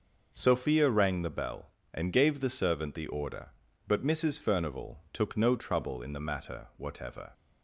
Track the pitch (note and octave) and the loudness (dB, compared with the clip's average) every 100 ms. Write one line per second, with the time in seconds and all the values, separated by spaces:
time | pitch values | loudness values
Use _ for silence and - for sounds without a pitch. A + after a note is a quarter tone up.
0 | _ _ _ - B2+ B2+ D3 D#3 D3 G#2+ | _ _ _ 2 4 4 4 4 4 6
1 | G2 F2+ E2+ C#2 B1+ G#1+ - _ _ - | 4 2 -2 -2 -4 -6 -14 _ _ -4
2 | F2 A#2+ D3+ C#3+ C3 - F2+ D#2 D2+ D#2+ | 2 4 4 2 -4 0 0 0 -2 -4
3 | D#2 D2 C#2+ G1+ - _ _ _ - G2+ | -6 -4 -4 -8 -14 _ _ _ 0 0
4 | C#3 D#3+ D#3+ - - F#2+ D#2+ C2 G#1+ A#1+ | 2 0 0 0 0 2 0 -4 -10 -14
5 | _ - G#2+ - A#2 B2 - E2+ - B1+ | _ -4 -2 2 2 2 0 -2 -2 -6
6 | C2+ C#2+ D2+ C#2+ - A#1+ - _ C#2+ - | -6 -6 -4 -6 -6 -12 -12 _ -8 -6
7 | B1 G#1+ G1+ _ _ _ | -10 -10 -16 _ _ _